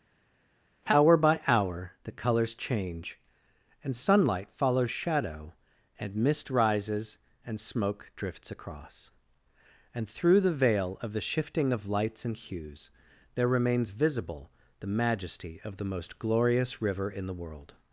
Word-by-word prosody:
Hour 150 +3 +8
by 155 0 +4
hour 90 -7 +1
the - - -9
colours 115 -1 0
change, 95 -9 -5 0.6
and 135 -4 -1
sunlight 125 - +4
follows 125 -3 +1
shadow, 85 - -3 0.5
and 100 +1 -7
mist 145 +7 +1
rises, 110 -3 0 0.3
and 110 -2 -6
smoke 105 -2 -1
drifts - - -7
across. - - -12 0.8
And 110 -3 -5
through 175 - +5
the 185 -3 +2
veil 105 -9 +1
of 115 - -6
the 110 0 -3
shifting 150 -2 -1
of 105 -4 -4
lights 110 +3 -1
and 115 -2 -4
hues 80 -10 -11 0.4
there 125 0 +2
remains 120 -3 +2
visible 110 - -2 0.3
the - - -10
majesty 100 -6 -2
of 100 -3 -10
the 100 - -5
most 95 -3 -6
glorious 120 +3 +1
river 100 -1 -2
in 95 -1 -7
the 95 - -5
world. 80 -5 -12
110 Hz, 135 wpm, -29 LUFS, 95-125 Hz, 0.8 s, Hour